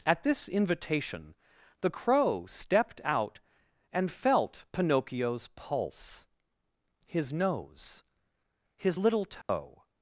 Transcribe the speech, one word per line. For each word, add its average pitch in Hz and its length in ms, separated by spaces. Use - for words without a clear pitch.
At 165 180
this - 260
invitation, 107 840
the 185 100
Crow 185 560
stepped - 580
out 123 360
and 180 200
felt - 600
Pinocchio's 131 840
pulse, - 720
his 147 280
nose, 151 720
his 185 220
little 208 280
toe. - 580